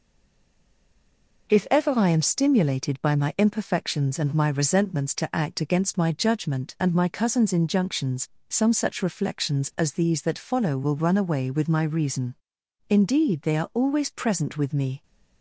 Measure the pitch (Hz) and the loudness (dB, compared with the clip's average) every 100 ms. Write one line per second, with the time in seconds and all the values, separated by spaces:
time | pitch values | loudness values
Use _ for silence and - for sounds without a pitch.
0 | _ _ _ _ _ _ _ _ _ _ | _ _ _ _ _ _ _ _ _ _
1 | _ _ _ _ _ 214 - - - 247 | _ _ _ _ _ 0 4 2 2 2
2 | 190 165 - - 277 262 151 131 - 135 | 4 4 0 0 2 4 2 0 -2 -2
3 | 151 147 143 - 208 214 - 185 - 151 | 0 2 0 2 2 0 -2 -4 -2 -2
4 | 139 131 147 156 151 139 143 190 208 160 | -2 0 0 2 0 0 2 2 2 -2
5 | 139 - 156 175 151 - - 180 190 - | -4 -4 -4 -2 -4 -4 -2 0 0 0
6 | 165 156 220 226 - 135 131 - 185 175 | -2 0 -2 0 -2 -4 -6 -2 0 2
7 | 180 - 233 247 220 175 165 190 185 - | 0 0 -2 2 2 2 0 0 -2 -4
8 | 135 127 - - _ - 220 226 - - | -4 -4 -8 -14 _ 0 0 2 -2 -2
9 | 180 - 196 - - 139 135 - 160 - | -4 -2 -6 -4 -4 -2 -2 -2 -4 0
10 | 170 160 165 160 - 254 196 135 139 147 | 0 0 -2 -6 -4 -2 0 0 -2 0
11 | 165 196 180 143 131 139 156 160 156 160 | 2 2 0 -2 -2 -2 0 0 0 -2
12 | 143 131 123 - _ _ _ _ _ 208 | -2 -2 -6 -8 _ _ _ _ _ 2
13 | 196 277 311 156 160 156 165 233 269 294 | 4 2 2 0 0 -2 -2 -2 0 0
14 | 285 - 233 185 143 151 139 143 135 135 | -4 -4 -2 0 -2 -2 -2 0 -2 -6
15 | _ _ _ _ | _ _ _ _